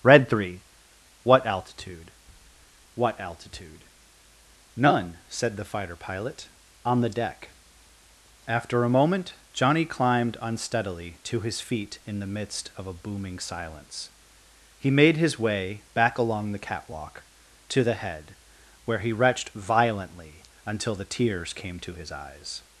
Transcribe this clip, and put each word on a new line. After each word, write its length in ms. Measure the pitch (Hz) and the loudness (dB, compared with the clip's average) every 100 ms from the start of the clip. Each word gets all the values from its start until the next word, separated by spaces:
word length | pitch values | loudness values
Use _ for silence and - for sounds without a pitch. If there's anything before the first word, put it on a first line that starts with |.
"Red 260 | 120 143 127 | 12 10 8
Three, 320 | 110 95 90 - - _ - - - | 0 0 -8 -20 -20 _ -20 -20 -6
what 240 | 120 131 | 6 6
altitude? 640 | 117 95 - - - 85 82 - - - - - - - - | 6 -4 -6 -16 -16 -16 -18 -20 -20 -20 -20 -20 -20 -20 -16
What 240 | - 117 107 | -2 -2 -2
altitude?" 640 | 92 82 - - 87 82 - - - - - - - - - | -12 -12 -16 -16 -18 -20 -20 -20 -20 -20 -20 -20 -20 -20 -16
"None," 420 | - 143 143 90 85 - | 4 4 4 -2 -12 -14
said 280 | - 120 104 | -4 -4 -4
the 80 | |
fighter 300 | 101 107 92 | -6 -6 -6
pilot. 540 | 85 - 95 113 - - - - - | -10 -8 -6 -6 -8 -18 -20 -20 -6
"On 180 | 120 123 | 2 2
the 80 | 117 | 2
deck." 420 | 107 113 - - - - - - - - - - - - | 0 -4 -6 -20 -20 -20 -20 -20 -20 -20 -20 -20 -16 -4
After 360 | 117 - 123 | -4 0 0
a 120 | 120 | 4
moment, 400 | 127 151 190 180 - - | 4 4 2 -4 -18 -14
Johnny 320 | - 131 160 | 0 2 2
climbed 520 | 165 - 123 120 120 110 | -2 0 2 2 0 -4
unsteadily 760 | 113 113 - 117 98 87 85 80 | -6 -6 -4 -4 -4 -8 -12 -12
to 160 | - 117 | -6 -4
his 200 | 110 - | -4 -6
feet 380 | - 120 104 - - | -4 -6 -6 -12 -8
in 100 | 104 | -6
the 160 | 98 | -6
midst 380 | 104 101 - - - | -6 -6 -10 -10 -12
of 100 | 95 | -12
a 60 | |
booming 440 | 87 107 101 95 90 | -10 -8 -8 -8 -10
silence. 720 | - 85 82 76 71 - - - - - - - - - | -10 -8 -10 -12 -16 -14 -14 -18 -20 -20 -20 -20 -20 -4
He 100 | 139 | 2
made 280 | 139 156 156 | 6 6 6
his 200 | 165 - | 0 2
way 460 | 110 104 95 104 - | 0 0 -4 -8 -4
back 240 | - 117 - | 2 2 4
along 340 | 117 107 107 | 0 0 -4
the 140 | 101 | -6
catwalk 580 | - 95 - 78 73 - - - - - - | -6 -10 -8 -12 -12 -16 -20 -20 -20 -20 -2
to 140 | 135 | 2
the 100 | 117 | 2
head, 420 | 107 101 80 76 - - - - - | 0 -6 -10 -14 -20 -20 -20 -20 -12
where 140 | - 110 | -4 -2
he 140 | 117 | -2
retched 360 | 110 127 120 - | 4 2 2 -8
violently 920 | 110 95 113 120 104 90 90 80 76 - - | -12 2 4 4 0 -8 -14 -20 -20 -20 -14
until 300 | 110 107 120 | -8 -4 -4
the 100 | 98 | -6
tears 480 | 98 - 120 92 85 | -8 0 0 0 -8
came 260 | - 95 87 | -10 -10 -10
to 140 | - | -12
his 180 | 85 76 | -14 -12
eyes. 520 | 73 71 69 87 - - _ | -12 -14 -16 -14 -14 -16 _